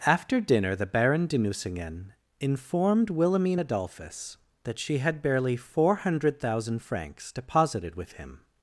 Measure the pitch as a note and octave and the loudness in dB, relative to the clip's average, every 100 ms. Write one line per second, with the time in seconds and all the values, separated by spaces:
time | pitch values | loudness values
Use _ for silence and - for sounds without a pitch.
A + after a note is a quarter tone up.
0 | - F3 - B3+ G#3 A2+ F#2+ F#2+ G2 A2+ | 4 2 2 -2 4 4 4 -2 0 2
1 | B2 D#3 E3+ C3+ G#2 G2+ G2+ F2 E2 E2 | 2 2 0 0 0 -2 -6 -6 -8 -10
2 | F#2+ - _ _ C#3 C#3 - F3 F#3+ G#3+ | -14 -20 _ _ -4 -4 -2 0 2 2
3 | A3 D#3+ E3+ F#3+ F#3 F3+ D3+ G#2 F#2 - | 0 2 2 4 2 0 0 -2 -4 -10
4 | E2 - - - _ _ - A#2 - C#3+ | -16 -14 -16 -16 _ _ -10 -8 -2 0
5 | D3+ D#3 C#3+ C3 B2+ B2 - - E3 G3+ | 0 0 0 2 2 -2 -2 2 4 4
6 | G3 D#3+ D3 C#3+ B2 A2+ A2+ A2+ - G2+ | 0 2 0 0 -2 -2 -2 -6 -4 -6
7 | D#2 - - - - D#3+ D#3+ G#2+ E2+ E2 | -6 -12 -12 -12 0 2 2 0 -6 -8
8 | E2+ - C2+ C2+ _ _ | -10 -12 -16 -18 _ _